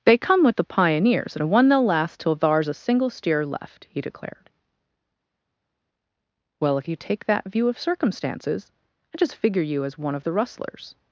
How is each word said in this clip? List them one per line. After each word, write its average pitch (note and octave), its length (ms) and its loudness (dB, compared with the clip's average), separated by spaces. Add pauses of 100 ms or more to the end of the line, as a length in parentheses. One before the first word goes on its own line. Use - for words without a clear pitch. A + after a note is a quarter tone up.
"They A#3 120 8
come F#4 260 2
with A#3+ 120 4
the - 80 0
pioneers, F3 720 0
and D#3 140 -2
one' B3 200 4
they'll C4+ 140 4
last E3+ 360 0
till D#3+ 160 0
thar's D#3 320 2
a D3 60 -4
single B3 360 -2
steer D3+ 360 -2
left," - 440 -12
he C#3+ 120 -6
declared. - 480 -14 (2000)
"Well, C#3+ 180 0
if C3+ 100 -6
you E3 80 -6
take - 300 -6
that G#3 180 0
view A3+ 240 -2
of A#3+ 100 -4
circumstances F#3+ 920 -4 (420)
I E4+ 60 -14
just D4 160 -2
figure G3 280 0
you C#3+ 220 -2
as C#3 140 -8
one D3 160 -4
of C#3 80 -6
the E3 100 -4
rustlers." - 600 -6 (160)